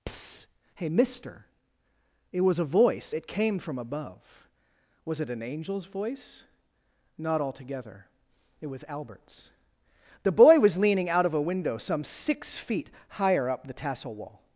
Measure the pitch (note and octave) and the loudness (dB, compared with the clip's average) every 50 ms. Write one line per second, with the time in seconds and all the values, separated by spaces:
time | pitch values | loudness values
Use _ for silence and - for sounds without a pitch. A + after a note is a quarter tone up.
0 | _ - - - - - - - - _ _ _ _ _ _ - F3+ D#3 D#3+ G3 | _ -12 -12 -12 -12 -12 -14 -14 -16 _ _ _ _ _ _ -8 -6 0 2 2
1 | C4 B3+ - - - - - - - _ _ _ _ _ _ _ _ _ _ _ | 2 2 0 -12 -14 -16 -16 -16 -20 _ _ _ _ _ _ _ _ _ _ _
2 | _ _ _ _ _ _ - F3+ F#3 F#3+ E3+ E3 E3 C#3 D3 G3 A#3+ G#3 B2+ C3 | _ _ _ _ _ _ -2 2 4 4 4 2 0 2 4 4 6 4 4 0
3 | - - - D#3+ - - - G3 A3 A3 G#3 F3+ - E3 C#3 B2+ A#2+ A#2 C#3+ D3+ | -6 -6 -6 -6 -6 -6 -2 -2 0 0 0 -2 -4 -6 -8 -8 -6 -6 -8 -8
4 | D3 G2 F#2 F2+ _ _ - - _ _ _ _ _ _ _ _ _ _ _ _ | -8 -10 -12 -16 _ _ -20 -20 _ _ _ _ _ _ _ _ _ _ _ _
5 | _ D#3+ D#3+ C#3 D#3 A#2+ B2 A2+ A2+ A#2+ C#3+ D#3 D#3+ F#3+ G3 G3 F3 - - F#3+ | _ -8 -4 -4 -4 -6 -6 -6 -6 -8 -8 -8 -6 -6 -6 -6 -8 -8 -8 -6
6 | G#3 A3+ C4+ C4+ - - - - - _ _ _ _ _ _ _ _ _ _ _ | -6 -6 -6 -8 -12 -16 -18 -18 -20 _ _ _ _ _ _ _ _ _ _ _
7 | _ _ _ - D#3+ D#3+ D#3+ D#3 D3 C3+ C3 - C3 B2 C3+ C3 A#2+ A2 G#2 G2+ | _ _ _ -8 -4 -2 0 0 -2 -4 -6 -10 -10 -10 -8 -8 -10 -12 -16 -18
8 | G2 _ _ _ _ _ _ _ _ _ _ _ D#3+ D3 C3+ C3 - - D3 D3+ | -20 _ _ _ _ _ _ _ _ _ _ _ -10 -10 -10 -10 -10 -10 -10 -10
9 | D3 A2+ G#2 - _ _ - - - - _ _ _ _ _ _ _ _ _ _ | -10 -12 -16 -20 _ _ -20 -20 -20 -20 _ _ _ _ _ _ _ _ _ _
10 | _ _ - _ _ F#3+ E3 F3 A#3 D4+ E4 D#4 A3 G#3 D#3+ F3+ G#3 G#3 G3+ G3 | _ _ -20 _ _ 0 8 10 10 12 12 10 8 4 4 4 2 2 2 2
11 | F3+ F3 E3 F3+ F3+ F3 D3+ D3+ D3 E3 F#3 F#3 E3 C#3+ A2+ A2 - - E3+ D3+ | 0 0 2 2 2 2 0 0 0 0 -2 -2 -2 -2 -4 -4 -4 -4 -4 -4
12 | D3 - - - - - D4 D4+ - - - - - - A3+ E3+ - - - - | -4 -8 -10 -6 -4 -4 -4 -4 -6 -12 -12 -12 -6 -4 -4 -4 -4 -8 -20 -20
13 | - _ - - G3 F#3+ F#3+ D3 B2+ B2+ B2+ - - C3+ B2+ - D3 D3 C3 - | -20 _ -6 0 2 2 4 2 2 0 -2 -4 -6 -12 -12 -8 -6 -6 -6 -6
14 | - B2+ A2 G#2 G2+ G2+ G#2 _ _ _ _ | -8 -12 -10 -10 -12 -14 -14 _ _ _ _